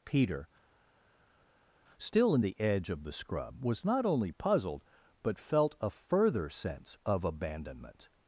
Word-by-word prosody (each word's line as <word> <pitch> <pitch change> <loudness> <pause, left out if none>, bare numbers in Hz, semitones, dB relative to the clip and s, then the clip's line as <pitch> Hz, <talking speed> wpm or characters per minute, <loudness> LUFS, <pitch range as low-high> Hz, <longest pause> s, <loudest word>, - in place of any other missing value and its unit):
Peter, 125 - +1 1.5
still 225 +1 +4
in 130 - +6
the 100 -5 +2
edge 100 -4 +1
of 75 -4 -5
the 75 -1 -9
scrub, 125 - -7
was 120 +3 -1
not 245 +4 +2
only 120 - +2
puzzled, 75 -2 0 0.4
but - - -2
felt 150 -1 +3
a 105 - -1
further 185 - +2
sense - - -8
of - - +1
abandonment. 75 -5 -7
110 Hz, 140 wpm, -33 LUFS, -, 1.5 s, in